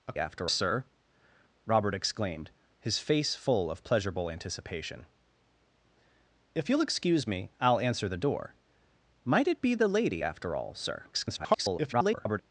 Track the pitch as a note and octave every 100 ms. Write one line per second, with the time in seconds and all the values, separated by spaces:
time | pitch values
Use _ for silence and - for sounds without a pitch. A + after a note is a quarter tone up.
0 | - D2 D#2+ - E2+ - F#2 A#2 - _
1 | _ _ _ _ _ _ - A2 G#2 F#2+
2 | - - G2 D#2+ D#2 _ _ _ A#2 -
3 | - D3+ D3 - - A2+ E2+ E2 - A2+
4 | G2 F2+ E2+ E2 F#2 - - E2+ D2+ -
5 | - _ _ _ _ _ _ _ _ _
6 | _ _ _ _ _ D#3+ D3+ C#4+ D#4+ -
7 | F3+ E3 A2 F#2 G2 _ B2+ A#2+ B2 A2+
8 | G2+ F2+ C#3 F#2+ - _ _ _ _ _
9 | _ _ B2 E3+ D4 E4 B3 A#3 G#3+ G3+
10 | G#3 F2 D#2 D#2 F2+ C#2+ A1+ - - -
11 | - - - - - E4 - F2 D3+ A#2+
12 | G3 - G#2+ G#2 _